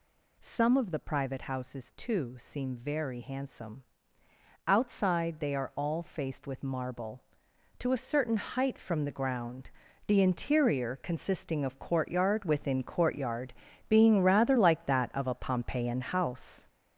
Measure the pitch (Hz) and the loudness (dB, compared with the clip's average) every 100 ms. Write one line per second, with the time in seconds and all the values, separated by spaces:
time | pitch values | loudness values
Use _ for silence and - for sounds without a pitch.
0 | _ _ _ _ - - 233 262 208 156 | _ _ _ _ -6 2 4 4 2 -4
1 | - 147 135 131 - 131 127 135 - - | -2 -2 -2 -6 -6 -6 -6 -10 -12 -10
2 | - 214 123 123 - 147 135 123 127 151 | -2 -2 -2 -8 -10 -6 -4 -4 -4 -4
3 | 147 123 117 135 139 - 110 123 _ _ | -4 -6 -6 -8 -8 -10 -12 -12 _ _
4 | _ _ _ _ _ _ - 202 262 - | _ _ _ _ _ _ 2 2 2 -2
5 | 196 175 170 156 143 139 135 - 147 160 | 0 2 0 -2 -2 -2 -2 -4 -2 -4
6 | 165 - 135 - - 131 135 131 127 123 | -6 -6 -4 -6 -8 -6 -4 -4 -4 -6
7 | 110 123 _ _ _ _ _ _ 247 254 | -10 -10 _ _ _ _ _ _ -2 -2
8 | - 302 - 220 - - 269 - - 156 | 2 0 2 -2 -2 -2 -2 -2 -2 -2
9 | 143 139 135 123 120 127 - - - _ | -2 -2 -2 -2 -6 -10 -14 -20 -20 _
10 | - 202 190 180 - 302 269 139 120 131 | 2 4 4 2 2 2 4 2 0 -4
11 | - 170 - 190 - 156 135 - - 170 | -4 -4 -2 -2 -2 -2 -2 -6 -2 0
12 | - 175 190 214 180 147 - 131 123 - | 0 0 2 0 0 0 2 -2 -2 2
13 | 165 - 127 117 127 - - - - 220 | 0 2 -4 -4 -8 -14 -20 -20 4 6
14 | 226 208 185 196 233 262 185 160 - 131 | 8 6 6 4 4 6 6 4 0 0
15 | 123 - 131 123 - 123 - 127 120 123 | 0 -2 -2 -4 -2 -2 -2 -2 -2 -2
16 | 127 185 151 127 - - - _ _ | -2 -2 -2 -4 -12 -14 -16 _ _